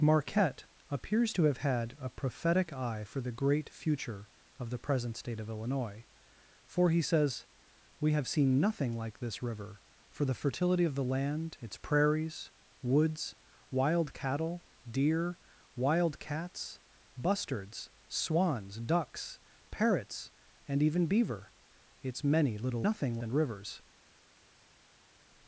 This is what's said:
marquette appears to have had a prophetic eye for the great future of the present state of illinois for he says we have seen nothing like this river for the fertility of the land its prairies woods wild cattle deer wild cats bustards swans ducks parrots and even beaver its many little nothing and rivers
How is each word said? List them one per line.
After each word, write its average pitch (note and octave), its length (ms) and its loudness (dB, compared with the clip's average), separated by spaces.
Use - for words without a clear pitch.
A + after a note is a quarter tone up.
marquette D#3 640 2
appears G#3+ 440 0
to F3 100 2
have D3 140 4
had A#2+ 440 0
a C3 80 -6
prophetic E3+ 640 -2
eye A#2 320 -4
for - 160 -6
the B2 100 -4
great C#3 380 0
future A#2+ 600 -4
of A#2+ 140 -6
the B2 80 -6
present A#2+ 360 -2
state A2+ 240 -6
of G#2+ 80 -8
illinois A2+ 580 -4
for F3 240 2
he E3 140 4
says D3+ 420 2
we D3+ 140 4
have D3+ 140 0
seen C3+ 320 4
nothing C#3+ 380 0
like A2+ 220 -8
this A#2+ 240 -6
river G#2 360 -6
for - 160 -2
the C3 80 0
fertility F3 520 2
of D3 100 -2
the C#3 80 0
land C#3+ 580 -2
its A2+ 160 -10
prairies D3+ 720 2
woods D3+ 540 2
wild D3 420 0
cattle D#3+ 520 -4
deer D#3+ 480 2
wild D#3 440 2
cats - 600 -8
bustards B2 760 -4
swans B2 720 0
ducks D3 600 -4
parrots - 600 -2
and C#3 140 0
even D#3 240 4
beaver D3+ 460 0
its B2+ 220 -6
many C#3+ 340 4
little A#2+ 300 0
nothing B2+ 420 0
and A2+ 100 -4
rivers A#2+ 500 -2